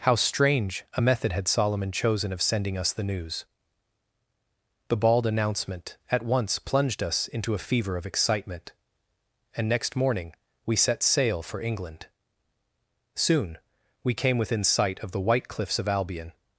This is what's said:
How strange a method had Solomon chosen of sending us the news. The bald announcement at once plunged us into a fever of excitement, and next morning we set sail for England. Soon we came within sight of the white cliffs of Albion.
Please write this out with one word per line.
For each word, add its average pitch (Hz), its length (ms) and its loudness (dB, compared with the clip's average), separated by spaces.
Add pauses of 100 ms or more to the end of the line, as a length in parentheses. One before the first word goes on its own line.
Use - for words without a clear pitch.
How 127 140 6
strange 131 680 0 (140)
a - 40 2
method 117 340 2
had 95 120 -2
Solomon 101 460 0
chosen 104 400 0
of 92 80 -6
sending 98 380 0
us 90 160 -2
the 104 100 -4
news. 90 400 -4 (1400)
The 120 80 2
bald 117 300 4
announcement 107 720 -2 (120)
at 127 120 2
once 117 360 0
plunged 139 440 0
us - 260 -2
into 113 260 -4
a 98 120 -4
fever 98 320 0
of 87 80 -6
excitement, 98 680 -2 (840)
and 110 140 0
next 117 280 -2
morning 113 380 0 (300)
we 113 100 0
set - 280 2
sail 113 400 2
for - 180 -8
England. 92 460 -6 (1080)
Soon 104 440 0 (440)
we 123 120 0
came 127 240 2
within 110 260 0
sight 98 360 0
of 92 120 -8
the 101 80 -2
white 113 280 2
cliffs - 300 -4
of 98 80 -2
Albion. 90 460 -2 (260)